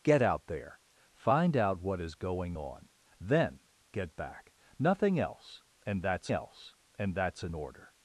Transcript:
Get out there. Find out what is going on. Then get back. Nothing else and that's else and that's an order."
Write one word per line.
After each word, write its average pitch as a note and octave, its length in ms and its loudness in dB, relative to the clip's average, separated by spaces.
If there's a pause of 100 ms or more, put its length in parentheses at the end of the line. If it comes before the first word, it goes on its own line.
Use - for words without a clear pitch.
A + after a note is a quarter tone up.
Get D3 200 6
out F2 240 2
there. C#2 320 -10 (340)
Find D3+ 420 4
out G2 260 2
what F#2 200 -2
is E2 140 -8
going F2+ 420 -4
on. C#2+ 340 -10 (300)
Then G2+ 400 0 (320)
get F#2 240 -6
back. - 380 -12 (260)
Nothing F#3 400 2
else - 440 -6 (220)
and G2 180 -2
that's F#2 280 -2
else - 440 -6 (220)
and G2 180 -4
that's F2+ 280 -2
an E2+ 120 -6
order." D2 400 -12 (100)